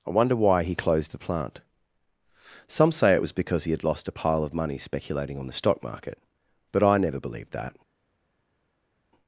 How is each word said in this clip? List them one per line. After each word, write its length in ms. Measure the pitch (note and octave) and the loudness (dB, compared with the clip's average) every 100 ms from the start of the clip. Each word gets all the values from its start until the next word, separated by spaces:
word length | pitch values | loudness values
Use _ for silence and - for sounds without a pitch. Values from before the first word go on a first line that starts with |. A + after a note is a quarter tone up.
"I 40 | - | 0
wonder 260 | F#2 B2 | 0 2
why 280 | A#2+ G#2 F2+ | 4 4 4
he 120 | E2+ | 2
closed 360 | E2+ - D#2+ D2+ | -2 0 0 -2
the 60 | - | -10
plant?" 420 | - F2 B1+ - _ _ _ _ _ _ _ _ - - - | -6 -4 -6 -12 _ _ _ _ _ _ _ _ -20 -20 -8
"Some 240 | - D#3+ | 4 4
say 220 | D#3+ G#2+ | 6 4
it 80 | F2 | 4
was 140 | - | 2
because 320 | - - E2+ E2+ | -4 -2 -2 0
he 60 | |
had 120 | D#2 | -2
lost 240 | D#2+ D2+ - | -2 -2 -6
a 60 | |
pile 300 | - E2+ D#2+ | -4 0 0
of 100 | D2+ | -2
money 240 | E2 D#2+ C#2 | -4 -4 -6
speculating 600 | - C#2+ - D2 C#2 C#2 | -6 -6 -6 -6 -6 -8
on 100 | C2 | -6
the 60 | |
stock 300 | - G#2+ - | -2 0 0
market. 340 | A#1 G#1+ - - _ _ _ _ _ | -4 -12 -14 -14 _ _ _ _ _
But 120 | G2+ | 4
I 120 | G2+ G2+ | 6 6
never 240 | F2+ C#2 | 2 -2
believed 320 | B1 A1+ G#1+ | -8 -12 -10
that. 240 | A1+ G#1+ - _ _ _ _ _ _ _ _ _ _ _ _ _ _ | -10 -10 -14 _ _ _ _ _ _ _ _ _ _ _ _ _ _